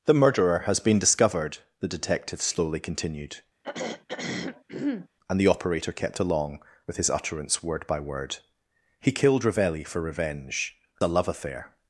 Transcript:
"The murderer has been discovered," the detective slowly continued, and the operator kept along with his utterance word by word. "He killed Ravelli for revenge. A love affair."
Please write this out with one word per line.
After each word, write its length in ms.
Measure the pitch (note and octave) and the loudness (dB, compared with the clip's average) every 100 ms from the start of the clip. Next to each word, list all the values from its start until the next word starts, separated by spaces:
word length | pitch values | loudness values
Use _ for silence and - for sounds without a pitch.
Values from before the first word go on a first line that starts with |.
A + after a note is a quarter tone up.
"The 100 | - | 6
murderer 440 | D3 C#3 C3 F2+ E2+ | 6 6 6 4 4
has 140 | - G2 | 2 2
been 180 | A2 G#2+ | 4 4
discovered," 640 | - - A2 E2+ D#2 - _ _ | 4 4 4 4 -4 -8 _ _
the 80 | F2+ | -6
detective 540 | F2 - F2 - - | -4 -2 -2 -2 -6
slowly 380 | - - E2 D#2+ | -2 0 0 -2
continued, 640 | - E2 E2+ D2+ C#2+ - _ _ - - - - _ - - - - - _ - C#4 A3 - _ - | -4 -4 -4 -6 -10 -14 _ _ -12 -8 -8 -10 _ -10 -6 -6 -8 -12 _ -4 -4 -4 -10 _ -2
and 100 | F#2+ | 4
the 100 | G2 | 4
operator 420 | - F2+ E2 - | 4 0 -2 -4
kept 300 | - - - | -4 -4 -2
along 420 | F2+ D#2+ D2 D2 - _ | 0 0 -2 -8 -18 _
with 120 | - - | -10 -4
his 120 | F2 | -2
utterance 540 | - - D#2+ C#2+ - | -2 -4 -8 -6 -4
word 240 | E2 D#2 - | -4 -6 -4
by 120 | D#2 | -4
word. 380 | C#2+ C#2 C2+ - _ _ _ _ _ _ | -4 -8 -8 -10 _ _ _ _ _ _
"He 120 | - | 0
killed 340 | - C#3+ C3 | 4 4 4
Ravelli 380 | A2 G#2 F#2 D#2 | 2 2 0 0
for 160 | D2 F2+ | -6 -6
revenge. 800 | D#2+ D2+ D#2+ C#2+ C2 - - _ _ _ | -4 -2 -4 -4 -8 -6 -6 _ _ _
A 60 | F2 | 2
love 200 | F2 F2+ | 2 0
affair." 480 | - C#2+ B1 - _ | -4 -8 -10 -14 _